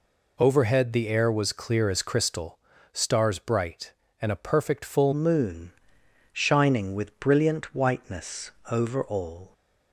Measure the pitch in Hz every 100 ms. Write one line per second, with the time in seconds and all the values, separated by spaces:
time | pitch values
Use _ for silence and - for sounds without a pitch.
0 | _ _ _ - 127 139 107 135 123 117
1 | 107 110 117 107 101 - - 113 107 92
2 | - 120 - - 82 - _ _ _ -
3 | - 117 110 92 - 110 87 - - _
4 | _ _ 107 101 - 156 - 143 - -
5 | 139 143 160 165 110 82 87 _ _ _
6 | _ _ _ - - 143 143 127 95 98
7 | 101 _ 135 143 156 156 - 139 131 127
8 | - 87 - - - - - 117 117 135
9 | - 101 85 82 95 _ _ _ _